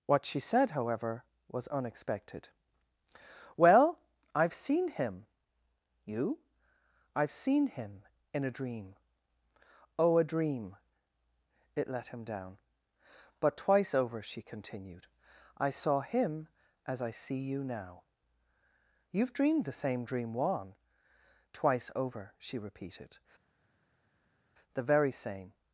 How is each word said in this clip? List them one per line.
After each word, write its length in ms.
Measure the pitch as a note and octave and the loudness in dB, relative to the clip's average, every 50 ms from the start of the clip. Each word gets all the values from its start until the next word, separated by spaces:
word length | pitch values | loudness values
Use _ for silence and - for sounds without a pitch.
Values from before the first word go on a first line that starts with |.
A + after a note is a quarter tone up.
| _ | _
What 200 | - C#3+ C#3 - | 4 2 2 2
she 140 | - - C#3+ | -2 -4 -4
said 320 | - - - B3 C#4 G#3+ | -2 2 2 2 2 2
however 540 | D#3+ C#3+ A#2 A#2 A#2 G#2+ A#2+ A2+ A2+ B2 - _ _ _ _ | 0 -2 0 0 -2 -2 -2 -4 -6 -6 -10 _ _ _ _
was 200 | _ - B2+ A#2+ | _ -8 -8 -6
unexpected. 840 | - - C#3 B2+ A#2 - - - - A2 G#2 _ - - F2 - - _ _ _ _ _ _ _ _ _ _ _ _ - - - - - - - - - | -4 -4 -4 -4 -4 -8 -8 -4 -4 -4 -4 _ -12 -14 -14 -14 -16 _ _ _ _ _ _ _ _ _ _ _ _ -20 -20 -20 -20 -20 -20 -20 -16 4
"Well, 440 | - E3 E3+ F#3 A#3+ C#4+ E4 E4+ _ _ _ _ _ _ _ - | 8 10 10 12 10 8 6 2 _ _ _ _ _ _ _ 0
I've 200 | D3 E3 F3 - | 0 0 0 0
seen 340 | - - - C#4+ F4 F#4 | -6 -2 0 0 0 0
him." 380 | D#4+ - - C3+ A2 F#2 F#2 A2 _ _ _ _ _ _ _ _ _ _ _ _ _ _ _ _ | -2 -2 -4 -4 -4 -4 -10 -16 _ _ _ _ _ _ _ _ _ _ _ _ _ _ _ _
"You?" 340 | G#2 G#2+ A2 C3+ G3+ D#4+ - _ _ _ _ _ _ _ _ _ _ _ _ _ _ _ | -8 -4 -4 -2 -2 -4 -8 _ _ _ _ _ _ _ _ _ _ _ _ _ _ _
"I've 160 | C#3+ D3 D3 | -2 -2 -2
seen 360 | - - - C4 C#4 D4 C#4+ | -2 -4 0 2 2 2 2
him 360 | C4 - C3+ A2+ G2+ G2+ F#2+ - _ _ _ _ _ - | 0 -2 -8 -10 -10 -12 -18 -20 _ _ _ _ _ -4
in 100 | C#3+ C#3 | -2 -2
a 80 | C3 | -2
dream." 440 | A#2+ - C3+ B2 A#2+ A2 G2 F#2+ F#2+ _ _ _ _ _ _ _ _ _ _ _ _ _ _ - - - - _ _ - | -4 -4 -6 -6 -6 -10 -12 -14 -18 _ _ _ _ _ _ _ _ _ _ _ _ _ _ -20 -20 -20 -20 _ _ 4
"Oh 180 | E3 E3+ E3 | 4 6 6
a 60 | E3 E3 | 4 4
'dream'!" 540 | D#3 D#3+ D#3+ D#3+ D#3 C#3 B2 G#2+ F#2 F#2+ - _ _ _ _ _ _ _ _ _ _ _ _ _ _ _ _ _ _ _ | 2 0 0 0 0 -2 -4 -6 -10 -14 -18 _ _ _ _ _ _ _ _ _ _ _ _ _ _ _ _ _ _ _
It 120 | D3+ C3+ | -4 -4
let 200 | - C3 A#2+ A2+ | -4 -6 -6 -6
him 160 | - - A#2+ A2+ | -8 -10 -8 -8
down. 360 | A2+ G#2+ G2 F#2 F#2 F#2+ _ _ _ _ _ _ _ _ _ _ - - - - - _ _ | -6 -6 -6 -8 -10 -16 _ _ _ _ _ _ _ _ _ _ -20 -20 -20 -20 -20 _ _
"But 180 | - - - | 2 2 2
twice 360 | - - - G3 G3+ G3 - - | 2 2 4 4 4 4 4 2
over," 280 | C3+ B2+ A#2 A#2+ A2 | 2 2 2 -4 -8
she 200 | G#2 - - - | -10 -10 -10 -12
continued. 680 | - - - A2 - - - G2+ F#2+ F#2+ E2+ F#2 - _ _ _ _ - - - - - _ | -12 -12 -12 -12 -10 -10 -10 -10 -12 -12 -16 -16 -20 _ _ _ _ -20 -20 -20 -20 -20 _
"I 120 | - C#3 C#3 | -2 -2 -2
saw 320 | C#3 - - D#3+ C#3+ C#3 | -2 0 0 2 2 2
him 460 | C3+ - - B3 B3 E3 D3+ D#3 D#3 - _ _ _ _ _ _ _ | 0 -2 0 0 0 0 -2 -6 -10 -14 _ _ _ _ _ _ _
as 160 | - C3 A#2+ | -6 -4 -4
I 100 | B2 A#2 | -4 -6
see 280 | A2+ - - - C3+ C3 | -6 -6 -6 -4 -4 -4
you 240 | C3+ C3+ C3+ C#3 C#3 | -4 -4 -4 -4 -4
now." 400 | C3 A#2+ G#2+ F#2+ F2+ F2+ F2+ _ _ _ _ _ _ _ _ _ _ _ _ _ _ _ _ _ _ _ _ _ _ | -4 -6 -6 -8 -12 -16 -20 _ _ _ _ _ _ _ _ _ _ _ _ _ _ _ _ _ _ _ _ _ _
"You've 220 | - F#3 A#3+ B3 - | -2 -2 -2 0 0
dreamed 320 | - C#4 D4 D#4+ D#4 F#3+ | 2 2 4 2 2 0
the 60 | C#3 | -2
same 340 | - - - C#3 B2+ B2 A#2+ | -6 -2 -2 -2 -2 -2 -2
dream?" 280 | A#2 C3 B2 A#2+ A#2 A2+ | -2 -4 -4 -2 -4 -2
juan 420 | A#2+ C#3 F3+ F#3+ B2 G2 F#2+ F#2+ _ _ _ _ _ _ _ _ _ _ _ _ _ _ _ - | -2 0 0 0 -2 -6 -12 -18 _ _ _ _ _ _ _ _ _ _ _ _ _ _ _ -8
"Twice 380 | - - D3 C3 B2 - - - | 2 2 2 2 2 -2 -4 -4
over," 380 | - C3+ B2+ - A2+ G2 - _ | -4 -4 -4 -6 -10 -14 -14 _
she 200 | _ - - - | _ -12 -8 -8
repeated. 640 | A#2 G2+ G2+ _ - G2 E2+ - - - - - - _ _ - _ _ _ _ _ _ _ _ _ _ _ _ _ _ _ _ _ _ _ _ _ _ _ _ _ _ _ _ | -8 -8 -10 _ -14 -14 -14 -14 -16 -18 -20 -20 -20 _ _ -20 _ _ _ _ _ _ _ _ _ _ _ _ _ _ _ _ _ _ _ _ _ _ _ _ _ _ _ _
"The 80 | C#3 | -6
very 300 | A#2+ C3 D3 D3+ D3 C3+ | 2 4 4 4 4 2
same." 420 | B2+ - - A#2 G2 F#2+ F#2 G2 _ _ _ _ | -2 -4 -8 -8 -8 -8 -12 -16 _ _ _ _